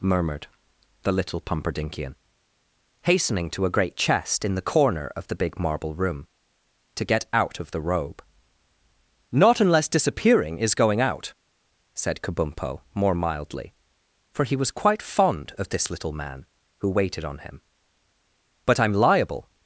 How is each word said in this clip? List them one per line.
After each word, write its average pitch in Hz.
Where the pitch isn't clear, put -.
murmured 90
the 101
little 92
Pumperdinkian, 76
hastening 107
to 95
a 90
great 92
chest -
in 98
the 92
corner 98
of 90
the -
big 85
marble 78
room, 80
to -
get 110
out 110
of 85
the 85
robe. 82
"Not 196
unless 170
disappearing 147
is 107
going 110
out," 110
said -
Kabumpo 76
more 101
mildly, 76
for -
he 139
was 131
quite 208
fond 117
of 98
this -
little 85
man 71
who 101
waited 92
on 73
him. -
"But 123
I'm 110
liable 107